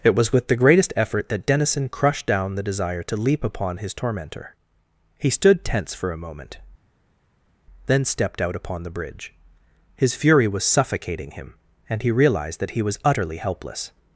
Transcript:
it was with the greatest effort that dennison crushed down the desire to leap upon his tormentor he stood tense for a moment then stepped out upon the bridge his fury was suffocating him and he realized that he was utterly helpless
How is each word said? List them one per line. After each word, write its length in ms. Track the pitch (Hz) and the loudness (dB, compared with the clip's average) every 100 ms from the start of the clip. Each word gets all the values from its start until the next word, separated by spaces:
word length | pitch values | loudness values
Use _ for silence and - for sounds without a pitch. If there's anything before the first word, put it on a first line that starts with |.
it 120 | 117 | 4
was 180 | 101 113 | 4 4
with 140 | 127 - | 2 2
the 80 | |
greatest 380 | 120 131 175 - | 4 6 6 4
effort 340 | - 110 104 - | -2 -2 -2 -4
that 160 | 104 | -4
dennison 420 | - 139 147 147 131 | 0 0 0 -2 -6
crushed 380 | - 143 143 | 0 0 0
down 300 | - 101 95 | -2 0 0
the 80 | 98 | -4
desire 400 | 101 98 87 90 | -4 -4 -4 -4
to 140 | - 107 | -6 -2
leap 280 | 120 147 | 0 0
upon 340 | - - 98 90 | -2 -4 -6 -4
his 160 | 98 | -8
tormentor 600 | - 123 104 78 - - _ _ _ _ _ _ _ | -6 -6 -6 -8 -14 -16 _ _ _ _ _ _ _
he 120 | 143 | -2
stood 340 | - 196 196 | 4 4 4
tense 300 | - 110 80 | 2 -2 -4
for 180 | - 92 | -6 -6
a 60 | 82 | -6
moment 400 | 82 73 65 - - - _ _ _ _ _ _ _ _ - - - | -10 -12 -16 -18 -20 -20 _ _ _ _ _ _ _ _ -20 -14 0
then 180 | 135 | 0
stepped 380 | 131 - 101 - | 0 -2 -4 -2
out 140 | 87 90 | -4 -4
upon 260 | - 87 | -6 -8
the 80 | 85 | -6
bridge 440 | 87 76 - - _ _ _ _ _ _ _ | -8 -8 -10 -18 _ _ _ _ _ _ _
his 180 | 131 | 0
fury 340 | - 147 156 110 | 2 6 6 4
was 160 | 98 | 0
suffocating 680 | - - 131 95 - 82 69 | 2 2 0 -4 -6 -8 -8
him 220 | - 67 - _ _ _ | -14 -16 -20 _ _ _
and 140 | 110 | -2
he 80 | 120 | 0
realized 500 | 113 143 95 78 - | 4 4 4 -4 -6
that 120 | 98 | -4
he 100 | 117 | -2
was 160 | 104 95 | -2 0
utterly 340 | 147 131 85 82 | 0 0 -2 -4
helpless 540 | 101 87 - - - _ _ | -4 -4 -8 -10 -12 _ _